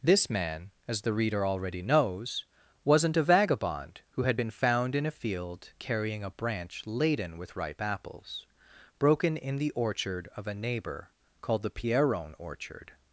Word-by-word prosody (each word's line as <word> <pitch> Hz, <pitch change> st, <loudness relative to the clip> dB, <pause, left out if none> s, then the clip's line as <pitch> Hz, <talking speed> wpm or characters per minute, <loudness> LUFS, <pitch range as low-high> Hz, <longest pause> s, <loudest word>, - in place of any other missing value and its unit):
This 190 Hz, -2 st, +6 dB
man, 85 Hz, -2 st, -3 dB, 0.2 s
as 115 Hz, -4 st, -1 dB
the 115 Hz, +1 st, 0 dB
reader 105 Hz, -2 st, +1 dB
already 95 Hz, -2 st, -3 dB
knows, 120 Hz, -4 st, +2 dB, 0.4 s
wasn't 160 Hz, +3 st, +5 dB
a 160 Hz, -, +6 dB
vagabond 180 Hz, +6 st, +3 dB
who 130 Hz, -, -1 dB
had 130 Hz, -2 st, +3 dB
been 115 Hz, -1 st, -2 dB
found 125 Hz, +4 st, +2 dB
in 145 Hz, +1 st, +1 dB
a 155 Hz, -, 0 dB
field 90 Hz, -, -6 dB
carrying 110 Hz, -4 st, -3 dB
a 95 Hz, -, -6 dB
branch 100 Hz, -5 st, -5 dB
laden 115 Hz, -, 0 dB
with 90 Hz, +1 st, -12 dB
ripe -, -, -6 dB
apples, 105 Hz, -2 st, -6 dB, 0.5 s
broken 155 Hz, +3 st, +5 dB
in 135 Hz, -2 st, -4 dB
the 150 Hz, +1 st, 0 dB
orchard 95 Hz, -6 st, -2 dB
of 105 Hz, -, -9 dB
a 105 Hz, -, -4 dB
neighbor, 115 Hz, +2 st, -5 dB, 0.3 s
called 110 Hz, -2 st, -1 dB
the 110 Hz, -, -2 dB
Pierron 115 Hz, -, +1 dB
orchard. -, -, -11 dB
115 Hz, 160 wpm, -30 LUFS, 95-140 Hz, 0.5 s, This